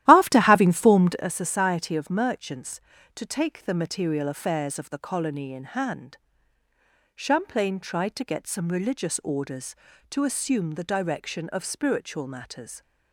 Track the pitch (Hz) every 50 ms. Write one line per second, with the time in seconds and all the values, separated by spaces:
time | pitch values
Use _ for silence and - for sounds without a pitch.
0 | _ - 302 370 359 - - 240 190 - 208 208 202 175 175 - - 226 208 196
1 | 180 180 - - - 185 - - 185 - - 208 190 185 175 165 - - 175 156
2 | 143 - 185 208 240 254 220 - - - 147 127 - - - - _ _ - -
3 | - _ _ - 233 - - 262 320 302 _ - - - 185 170 165 160 - -
4 | 180 165 156 147 143 143 143 - - 190 165 156 147 143 - - 147 - - 139
5 | - - 190 175 165 156 143 143 139 135 131 131 131 - - 240 269 247 170 139
6 | 131 135 - _ _ _ _ _ _ _ _ _ _ _ _ _ _ _ _ _
7 | _ _ _ - - - 277 330 392 - - 233 202 196 190 190 - - - 170
8 | 180 214 _ - - - 160 - _ - - 202 170 170 180 180 190 240 269 -
9 | - 160 - - - 156 143 139 139 - 139 131 - - - _ - - - _
10 | _ _ - 285 285 269 - - - - 262 220 175 156 156 160 175 - 202 196
11 | 185 165 147 - - - - 180 165 - - 180 - - - _ 294 285 220 123
12 | - - - 156 139 135 127 127 113 - - - 117 110 - - _ _ _ _
13 | _ _